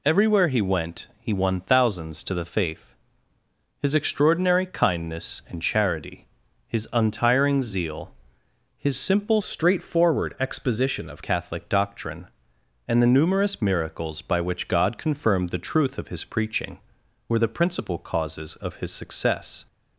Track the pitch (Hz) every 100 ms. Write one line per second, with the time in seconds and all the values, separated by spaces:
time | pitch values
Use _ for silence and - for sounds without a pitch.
0 | 147 170 214 208 170 127 95 92 82 -
1 | - _ - 98 92 92 - 131 123 92
2 | 80 78 - 87 80 - 85 80 - _
3 | _ _ _ _ _ _ _ _ 139 147
4 | - - 151 165 185 180 185 - 107 87
5 | 82 82 - - - 85 - 107 101 80
6 | 78 - _ _ _ _ _ 113 - 117
7 | 110 - 120 127 143 139 120 95 80 76
8 | 82 - - _ _ _ _ _ 143 131
9 | - 202 208 220 - - 170 180 - 165
10 | 170 127 82 - 131 - 127 113 135 -
11 | 80 73 - 90 - 85 - 98 98 -
12 | 80 82 87 _ _ _ _ _ - 120
13 | 120 131 165 190 202 - 101 90 80 -
14 | 80 80 - 87 87 87 - 87 92 -
15 | 156 147 113 95 90 90 - 160 143 -
16 | 85 87 - - 110 - - 82 _ _
17 | _ _ _ 113 110 - 170 - - 87
18 | - 85 80 - 78 - 92 - 87 -
19 | - - 120 - - - - _ _